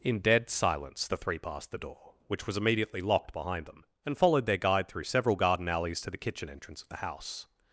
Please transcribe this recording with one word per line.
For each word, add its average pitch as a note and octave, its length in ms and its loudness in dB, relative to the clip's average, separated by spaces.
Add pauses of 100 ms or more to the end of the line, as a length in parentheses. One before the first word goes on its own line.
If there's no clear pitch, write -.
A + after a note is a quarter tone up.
In A#2 180 0
dead A2+ 300 4
silence D2 580 -2
the - 120 -2
three E2+ 220 -4
passed D2+ 340 -10
the - 60 -8
door, - 360 -14 (140)
which - 180 -6
was G2 100 -2
immediately G#2+ 440 0
locked F#2+ 320 2
behind E2 340 -4
them, - 180 -20 (220)
and C#3+ 100 -4
followed D3+ 300 6
their G2+ 100 4
guide F#2+ 300 2
through D#2+ 180 -8
several B2 300 2
garden F2+ 340 2
alleys E2+ 340 -2
to - 80 -6
the F#2+ 60 -8
kitchen - 320 -8
entrance C#2+ 340 -14
of - 60 -20
the - 100 -12
house. - 500 -10 (240)